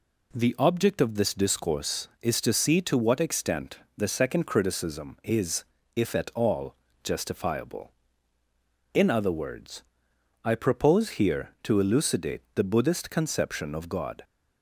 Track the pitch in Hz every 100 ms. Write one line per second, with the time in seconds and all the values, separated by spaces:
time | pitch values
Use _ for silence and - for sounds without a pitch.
0 | _ _ _ 120 120 - 143 180 196 -
1 | 127 104 101 - 98 - 87 73 - -
2 | - _ 117 113 123 107 - 170 - 131
3 | 110 131 165 - - 80 67 - _ -
4 | 104 - 127 175 160 113 95 - 85 76
5 | 71 60 - 113 87 - - _ _ -
6 | 117 101 - - 117 78 67 _ _ _
7 | - 82 - 90 90 71 64 50 - _
8 | _ _ _ _ _ _ _ _ _ 156
9 | 196 113 101 80 69 58 - - _ _
10 | _ _ _ _ 113 113 139 120 143 190
11 | 220 - 98 71 65 _ - 104 98 123
12 | - 101 80 62 _ - 98 110 135 175
13 | - - 156 - 73 - 76 78 82 92
14 | 67 58 - _ _ _